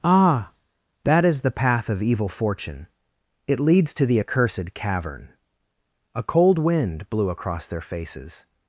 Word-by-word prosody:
'Ah! 175 Hz, -, +4 dB, 0.5 s
that 160 Hz, +4 st, +4 dB
is 160 Hz, -6 st, +2 dB
the 130 Hz, -, 0 dB
path 120 Hz, -2 st, 0 dB
of 105 Hz, -3 st, -3 dB
evil 110 Hz, -1 st, 0 dB
fortune. 95 Hz, -7 st, -5 dB, 0.6 s
It 140 Hz, -2 st, 0 dB
leads 160 Hz, +2 st, +4 dB
to 140 Hz, -3 st, +1 dB
the 120 Hz, -2 st, +3 dB
accursed 100 Hz, -5 st, -1 dB
cavern.' 90 Hz, -9 st, -6 dB, 0.9 s
A -, -, -4 dB
cold 175 Hz, +2 st, +4 dB
wind 145 Hz, -, -1 dB
blew 105 Hz, -4 st, -1 dB
across 85 Hz, -2 st, -6 dB
their 85 Hz, -1 st, -8 dB
faces. 85 Hz, -1 st, -10 dB
115 Hz, 145 wpm, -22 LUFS, 95-150 Hz, 0.9 s, Ah